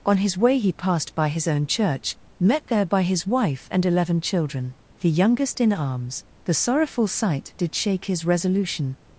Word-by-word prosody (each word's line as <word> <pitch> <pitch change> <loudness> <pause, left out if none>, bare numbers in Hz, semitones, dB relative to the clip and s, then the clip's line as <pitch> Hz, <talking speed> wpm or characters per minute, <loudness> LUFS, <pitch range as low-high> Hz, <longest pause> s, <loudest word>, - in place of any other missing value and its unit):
On 200 0 +4
his 195 -1 0
way 245 +7 +4
he 205 -7 +1
passed 175 -2 -2
by 155 -1 +1
his 160 +2 -2
own 145 -2 0
church, 170 - 0 0.2
met 240 +12 +2
there 210 -4 +2
by 190 +2 +2
his 180 -1 0
wife 195 - 0
and 185 0 +1
eleven 175 -1 +2
children, 140 -8 -3 0.3
the 175 - +3
youngest 235 - +2
in 225 -3 +5
arms. 130 -8 -4 0.2
The 170 - +1
sorrowful 250 - +2
sight 185 - -2
did 170 -2 -3
shake 195 -4 0
his 180 -4 -2
resolution. 175 -5 0
180 Hz, 185 wpm, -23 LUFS, 160-205 Hz, 0.3 s, in